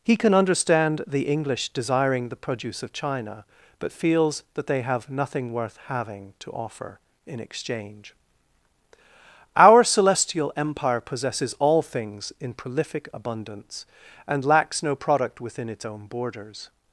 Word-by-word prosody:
He 230 - +5
can 220 -1 +3
understand 170 -5 +3
the 140 0 -2
English 145 -4 -2
desiring 130 -1 -1
the - - -10
produce 120 -4 -7
of - - -11
China, 115 -8 -7 0.3
but - - -7
feels 165 -3 +1
that 150 - -6
they 140 -3 0
have 125 -1 -4
nothing 135 -3 -5
worth 115 -2 -6
having 105 -6 -8
to - - -13
offer - - -11 0.3
in - - -11
exchange: 105 -3 -10 1.4
"Our 235 +3 +11
Celestial 195 -8 +3
Empire 145 -5 -2
possesses 130 -1 -4
all 155 +2 +4
things 110 -9 -8
in 130 -5 -10
prolific 155 +4 -6
abundance 110 -2 -10 0.4
and 145 -1 -2
lacks 155 +2 +3
no 145 -4 -1
product 140 -3 -1
within 120 0 -9
its 110 +1 -11
own 105 -2 -11
borders. 115 -3 -9
130 Hz, 140 wpm, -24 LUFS, 115-150 Hz, 1.4 s, Our